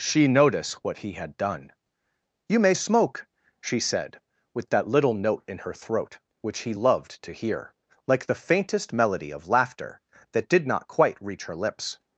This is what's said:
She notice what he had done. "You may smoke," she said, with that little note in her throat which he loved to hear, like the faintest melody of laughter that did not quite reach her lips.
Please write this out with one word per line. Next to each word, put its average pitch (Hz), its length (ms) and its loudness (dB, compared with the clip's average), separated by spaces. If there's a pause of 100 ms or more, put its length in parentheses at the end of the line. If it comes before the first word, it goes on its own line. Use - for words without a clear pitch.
She 151 240 4
notice 127 460 4 (100)
what 92 220 -4
he 101 60 -6
had 87 260 -12
done. 95 340 -4 (800)
"You 117 100 4
may 190 140 4
smoke," - 540 0 (340)
she - 180 -2
said, 82 400 -4 (320)
with 113 180 -8
that 104 180 2
little 131 260 4
note 104 340 -2
in 95 120 -10
her 90 160 -8
throat - 420 -6 (240)
which 107 200 -6
he 113 120 -6
loved 104 520 0
to - 100 -14
hear, 85 400 -6 (340)
like 131 180 2
the - 80 -2
faintest 196 600 -2
melody 95 380 0
of 73 180 -12
laughter 117 500 -2 (320)
that 113 160 -2
did 175 180 2
not 123 220 -4
quite - 340 0
reach 101 260 -10
her 85 80 -10
lips. - 440 -6 (180)